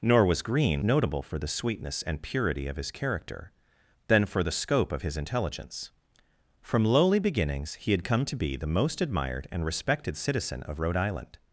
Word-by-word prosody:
Nor 120 -2 +7
was 85 -3 +2
Greene 115 - +2
notable - - +2
for - - -7
the - - -4
sweetness 95 -12 -3
and 75 -3 -5
purity 70 -3 -2
of 70 - -6
his - - -5
character, - - -5 0.6
than 110 -2 +7
for 95 -2 0
the 85 - -2
scope - - +1
of - - -4
his 75 - -4
intelligence. 75 - -4 0.7
From 115 -2 +2
lowly 170 - +6
beginnings 75 - -1
he 105 - -2
had 95 -3 +2
come 120 +3 +2
to 145 - -4
be... 75 - -2
the 80 - -7
most 145 - 0
admired 65 -5 -2
and 85 -3 -3
respected 80 0 -1
citizen - - -2
of 75 +1 -9
Rhode 85 +2 -1
Island." 95 +2 -3
90 Hz, 185 wpm, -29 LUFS, 75-115 Hz, 0.7 s, Nor